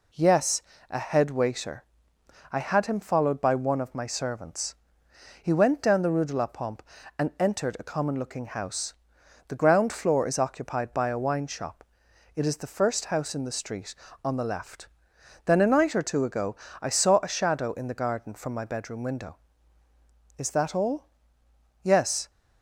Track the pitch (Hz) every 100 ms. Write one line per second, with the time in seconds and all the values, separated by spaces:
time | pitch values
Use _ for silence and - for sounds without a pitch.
0 | _ - 170 175 - - _ - _ 127
1 | - 151 147 131 123 120 - 76 _ _
2 | _ _ _ - - 135 - 196 202 214
3 | - 165 147 139 131 131 131 139 127 131
4 | 120 - 127 117 85 - - - _ _
5 | _ - - - - 160 226 294 220 196
6 | 180 165 151 139 117 - 117 110 _ -
7 | - - 147 - 190 208 131 107 - 156
8 | 147 139 127 131 120 113 92 - - _
9 | _ _ _ - _ 127 156 180 226 -
10 | 180 143 123 131 131 - 131 127 120 131
11 | 123 120 131 143 143 - 85 - - _
12 | _ _ _ - 151 147 - - 208 -
13 | - 165 147 147 127 - - 104 95 -
14 | - - 135 131 117 95 - - - _
15 | _ _ - - - 175 208 269 320 202
16 | 160 147 127 113 101 - - - 135 -
17 | 185 196 185 - 180 151 120 - 127 120
18 | 123 117 - 104 131 117 113 113 - 117
19 | 127 131 95 - _ _ _ _ _ _
20 | _ _ _ - 139 151 151 180 214 294
21 | _ _ _ _ _ _ _ _ 185 190
22 | 127 - - _ _ _